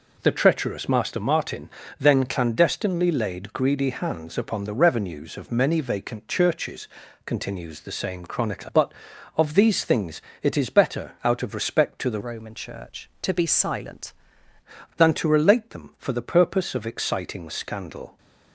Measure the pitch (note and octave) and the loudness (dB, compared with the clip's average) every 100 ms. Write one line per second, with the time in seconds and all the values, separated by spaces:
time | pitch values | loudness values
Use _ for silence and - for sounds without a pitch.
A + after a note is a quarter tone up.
0 | _ _ D#3+ - F#3+ - A#2+ D#2+ - B2+ | _ _ 0 4 4 4 -6 -6 0 0
1 | A2+ G#2+ G#2+ D#3 - D#2+ D2 - - - | 0 -4 0 0 -2 -8 -10 -16 -20 2
2 | C#3+ C#3 C3 - A#2+ A#2 E3+ - G3 F3 | 4 4 2 0 0 2 2 2 -2 0
3 | F3+ D3+ G#2 F2+ G2 - C3 C#3 C3+ - | 0 2 -2 -4 -8 -2 0 0 -2 -2
4 | E3+ F2 E2 - - G#2 G2+ A2 E3+ B2 | -6 -6 -6 -6 -4 -4 -4 2 2 4
5 | G2 D2+ D#2+ - - A#2+ C#3 E3 B2+ G2+ | -4 -6 -10 -12 -4 0 2 2 0 -4
6 | - G#2+ - - F3+ - - C2+ - - | -4 -12 -6 2 2 2 -8 -10 -16 -20
7 | - _ - A2 - F#2+ E2 D2+ - - | -20 _ -6 -4 -4 -6 -8 -10 -10 -6
8 | G2+ F#2 F2 - A2 G2 - D#3+ C#3 - | -6 -6 -6 -2 -2 -4 2 2 2 -4
9 | - - - - D#3 D#3 A3+ - - B2+ | -20 -20 -6 0 4 6 4 2 2 0
10 | F2 - - - C#3+ D#3 B2+ - E3+ - | 0 -8 -16 -2 0 2 4 4 4 -2
11 | D#2+ - B2 B2 A2+ A2 - - D3 _ | -10 -4 -2 0 -4 -4 0 2 0 _
12 | C3 G#2+ A#2+ A#2 A2 A2 - A#2 A#2 - | -2 -2 -6 -10 -12 -12 -12 -12 -12 -16
13 | - _ - F3+ E3 - F3 A#2 A#2 - | -18 _ -2 0 2 0 0 -4 -6 -12
14 | - _ _ _ _ _ _ - - - | -14 _ _ _ _ _ _ -20 -20 4
15 | E3 D#3+ D#3 D3+ D#3+ A#3 _ E2+ D2+ _ | 4 4 2 4 6 4 _ -16 -16 _
16 | - A#2+ - E3+ F3+ F#3+ - A#2+ A2 - | -4 -4 2 4 4 0 -2 -4 -6 -6
17 | - G2+ F2+ G2 D#2+ - - G2+ F2+ D2 | -4 -4 -4 -10 -10 -10 -8 -8 -8 -10
18 | B1 _ _ _ _ | -12 _ _ _ _